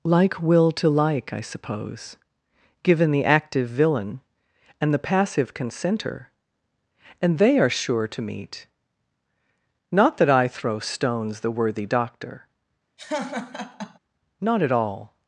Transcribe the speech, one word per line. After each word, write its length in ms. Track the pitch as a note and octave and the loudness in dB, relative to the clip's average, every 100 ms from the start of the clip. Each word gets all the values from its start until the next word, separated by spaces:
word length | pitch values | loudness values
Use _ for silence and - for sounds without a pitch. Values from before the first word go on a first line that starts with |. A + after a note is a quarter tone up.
Like 380 | D#3+ E3+ F#3+ - | 2 4 4 2
will 300 | E3 E3+ E3 | 4 6 4
to 160 | D#3 E3 | 2 2
like, 420 | D3 D3+ C#3+ - | 4 2 0 -4
I 100 | A2 | -10
suppose. 760 | A2 - - G#2+ A2 A#2 - - _ _ _ _ _ _ | -10 -12 -8 -8 -8 -12 -16 -20 _ _ _ _ _ _
Given 280 | - E3 E3 | 0 2 4
the 120 | C#3+ | 2
active 460 | C3+ D3+ - C3+ A#2+ | 4 2 2 -4 -2
villain 520 | A#2+ D#3+ C3+ G2 B2+ _ _ _ _ _ _ | 2 2 2 -4 -10 _ _ _ _ _ _
and 140 | D3+ | 0
the 60 | D3 | 0
passive 540 | - F#3+ G3 - B2+ | 0 0 0 -2 -4
consenter, 720 | - A#2+ - F3 A3 - - - _ _ _ _ _ _ _ - - | -6 -8 -4 -4 -2 -4 -10 -16 _ _ _ _ _ _ _ -20 -2
and 160 | F3 D#3 | 0 4
they 220 | A3 C#4+ | 4 4
are 100 | B2+ | 2
sure 380 | - - A#2 A2 | 0 -2 -2 -2
to 140 | - | -6
meet. 440 | G#2+ G2+ G2 - - _ _ _ _ _ _ _ _ _ _ _ _ | -8 -8 -12 -18 -20 _ _ _ _ _ _ _ _ _ _ _ _
Not 260 | F3+ A3 - | 2 2 4
that 120 | D3+ | 4
I 180 | C3 B2+ | 4 2
throw 320 | - B2 G#2+ | -2 -4 -4
stones 640 | - - B2+ A#2 A2 G#2+ | -8 -4 -2 -2 -6 -4
the 100 | A2+ | -6
worthy 340 | A#2 A2+ G#2+ | -2 -2 -4
doctor. 640 | G#2 B2 A#2 _ - B2+ _ _ _ _ _ _ - D4 C4 C4 - - A3+ - G#3 _ _ _ _ _ | -2 -2 -2 _ -16 -16 _ _ _ _ _ _ -8 -8 -6 -10 -12 -14 -14 -14 -18 _ _ _ _ _
Not 220 | G#3 A#3 | -2 0
at 100 | D3 | 2
all." 420 | B2 A2 G2+ G#2 _ | 0 0 -6 -16 _